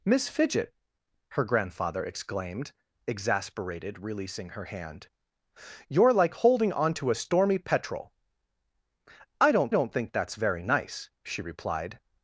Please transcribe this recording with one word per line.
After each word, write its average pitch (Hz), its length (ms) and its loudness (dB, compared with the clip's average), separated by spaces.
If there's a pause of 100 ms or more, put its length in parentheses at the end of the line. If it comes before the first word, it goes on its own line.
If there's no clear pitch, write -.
"Miss 247 260 2
Fidget!" - 440 0 (600)
her 135 100 0
grandfather 92 600 -2
exclaimed, 95 680 -6 (340)
exasperated, 98 960 -4
releasing 98 500 -8
her 95 160 -10
hand. 80 420 -10 (800)
"You're 208 240 6
like 180 200 4
holding 226 400 4
on 156 220 0
to 127 160 0
a 110 40 4
stormy 190 440 2
petrel." - 520 -2 (1300)
"I 294 120 6
don't 185 240 2
don't 151 240 2
think 117 180 -2
that's 95 240 -4
very 98 260 0
nice," 110 480 -4 (140)
she - 180 -8
replied. 85 580 -6 (240)